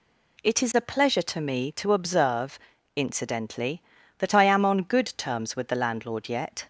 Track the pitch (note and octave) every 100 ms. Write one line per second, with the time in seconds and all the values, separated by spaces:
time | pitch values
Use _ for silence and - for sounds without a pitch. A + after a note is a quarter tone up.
0 | _ _ _ _ G#3+ A#3 B3 A#3 - C4
1 | C#4 G3 E3+ E3 D3 B2+ C3+ - G3 G#3
2 | F3 F3 C3+ A#2+ C3+ - - _ _ -
3 | C3+ - A#2+ A#2 A2 - B2 E3 _ _
4 | _ _ - G#3 G3 G3 G3 G3 F3+ A#3+
5 | G#3 - - A#2+ A2 - B2 B2 A#2+ A2+
6 | A#2 A2+ - A#2 D#3 -